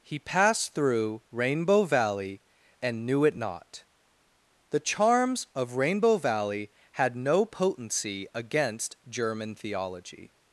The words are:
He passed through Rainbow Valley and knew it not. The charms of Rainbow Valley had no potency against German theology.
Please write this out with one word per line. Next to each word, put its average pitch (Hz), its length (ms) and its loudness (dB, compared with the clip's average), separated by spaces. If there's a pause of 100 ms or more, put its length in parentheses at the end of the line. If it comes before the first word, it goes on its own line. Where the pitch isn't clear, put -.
He - 180 -10
passed 196 540 2
through 113 480 2 (100)
Rainbow 160 520 2
Valley 104 580 0 (400)
and 117 240 -4
knew 139 200 2
it 151 100 4
not. 101 500 -10 (840)
The 147 80 0
charms 247 760 2
of 123 220 -4
Rainbow 202 400 4
Valley 104 540 -2 (220)
had 127 240 0
no 147 280 2
potency 110 880 -4
against 117 640 -4 (120)
German 110 460 -4
theology. 92 760 -8 (200)